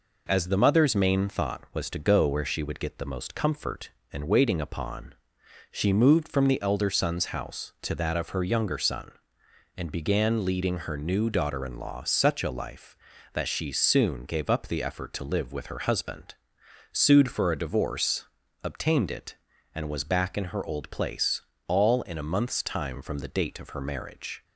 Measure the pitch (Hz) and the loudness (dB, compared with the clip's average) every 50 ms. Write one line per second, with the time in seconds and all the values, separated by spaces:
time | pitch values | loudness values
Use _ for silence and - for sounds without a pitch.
0 | _ _ _ _ _ - 95 98 87 90 95 95 117 139 147 160 156 139 - 101 | _ _ _ _ _ 0 0 0 2 2 4 6 6 6 6 6 4 4 4 4
1 | 98 92 95 95 98 101 - - 80 64 55 - - _ - 78 73 - - 80 | 4 4 4 2 2 0 0 -2 -2 -2 -4 -8 -12 _ -6 -6 -6 -4 -6 -2
2 | 73 - 104 95 80 71 69 73 73 - - 78 76 69 73 - - 76 _ - | 4 6 6 6 6 4 2 0 -2 -2 -2 -4 -4 -4 -4 -4 -6 -6 _ -6
3 | 76 71 67 64 - - - - - 151 151 - - - 53 - - - _ _ | -6 -6 -6 -8 -8 -10 -6 0 0 0 0 0 -4 -6 -6 -6 -12 -18 _ _
4 | _ _ - 71 73 78 101 120 139 117 95 80 73 - - - 64 57 55 55 | _ _ -8 -6 0 4 4 4 4 4 2 -2 -2 -4 -4 -6 -4 -4 -6 -8
5 | 55 - - _ _ _ _ _ _ - - - - _ - - - 101 95 104 | -10 -14 -18 _ _ _ _ _ _ -20 -20 -20 -20 _ -6 0 2 4 6 6
6 | 117 139 156 165 151 - - 139 139 135 135 - 101 101 104 98 104 98 - - | 8 8 8 6 4 0 0 2 4 4 2 2 2 0 2 2 0 0 0 0
7 | 95 85 85 87 - - - 73 - - - - - - _ _ - - 82 76 | 0 0 0 -2 -4 -4 -4 -6 -6 -8 -10 -12 -14 -14 _ _ -6 -6 -4 -2
8 | 82 80 82 82 82 - - 92 90 90 117 113 110 95 76 69 - - 65 53 | -2 -2 0 -2 -4 -2 -2 -2 0 2 0 0 0 0 -2 -2 -2 -2 -2 -4
9 | 50 50 - _ _ _ _ _ _ _ _ _ _ _ _ - 87 78 78 85 | -8 -14 -20 _ _ _ _ _ _ _ _ _ _ _ _ -6 -6 -4 -4 -2
10 | 76 101 101 104 107 110 113 113 98 92 92 92 87 90 90 87 - - 76 73 | 0 2 2 2 2 2 2 0 0 0 0 0 0 0 -2 -2 -4 -6 -6 -4
11 | 73 82 92 104 110 117 104 92 76 73 65 67 65 65 60 57 53 53 55 62 | -2 0 0 2 0 0 0 0 0 0 -2 -4 -6 -6 -6 -6 -8 -8 -8 -6
12 | 67 - - - - 147 - - - 78 64 - - - - - - - - _ | -4 -2 0 2 2 2 0 0 -4 -4 -4 -4 -8 -8 -10 -16 -20 -20 -20 _
13 | - - - - - - _ - 67 - - - 85 71 - - - - - 139 | -20 -20 -20 -20 -20 -8 _ -4 -4 -4 -4 -4 -6 -4 -2 -2 0 4 4 4
14 | 120 90 71 62 62 - - 80 73 - 117 127 - - 87 78 62 69 - - | 4 4 0 -4 -6 -4 -4 -2 0 0 0 0 0 -4 -4 -2 -2 -4 -6 -6
15 | 67 62 - - 69 69 87 87 69 62 71 69 - - - 60 - - 117 - | -10 -10 -8 -8 -4 -2 -2 -2 -2 -2 -6 -8 -6 -6 -10 -4 -2 -2 -2 -2
16 | - - 95 85 - - - _ _ _ _ _ _ - - - - _ - - | -4 -8 -10 -12 -14 -20 -20 _ _ _ _ _ _ -20 -20 -20 -20 _ -2 0
17 | - - 143 143 135 123 - - 98 87 82 73 80 78 92 110 90 57 62 - | 6 8 8 8 8 6 2 0 2 2 2 0 -2 0 2 0 0 0 -2 -4
18 | - - - - - _ _ _ _ _ _ _ - 87 - - - 156 165 143 | -4 -4 -4 -6 -8 _ _ _ _ _ _ _ -10 -10 -8 -2 0 2 2 2
19 | 101 62 60 - _ - - _ _ _ _ _ _ _ _ 80 78 76 73 73 | 2 0 -4 -8 _ -14 -20 _ _ _ _ _ _ _ _ -6 -4 -4 -4 -4
20 | - - 92 90 92 90 - 104 95 85 - 104 - 85 78 73 69 - - - | -2 0 2 2 2 0 -2 -6 -6 -4 -4 -6 -4 -4 -6 -6 -6 -8 -4 -4
21 | 92 64 57 - - - - - _ _ _ _ _ - 90 95 104 110 123 127 | -4 -4 -2 -4 -4 -4 -4 -6 _ _ _ _ _ 0 2 4 4 4 4 2
22 | - - 85 80 73 76 85 101 117 117 - - - - - 87 76 67 64 64 | 0 -4 -6 -4 -2 0 0 0 0 -2 -4 -6 -6 -4 -4 -4 -4 -4 -4 -8
23 | - - 73 71 65 67 _ 95 85 69 - - 76 - - 69 67 71 71 127 | -6 -6 -6 -6 -6 -4 _ -2 -2 -2 -4 -10 -14 -10 -8 -6 -4 -4 -4 -6
24 | 101 82 - - - - - - _ _ _ | -8 -10 -14 -12 -12 -12 -12 -12 _ _ _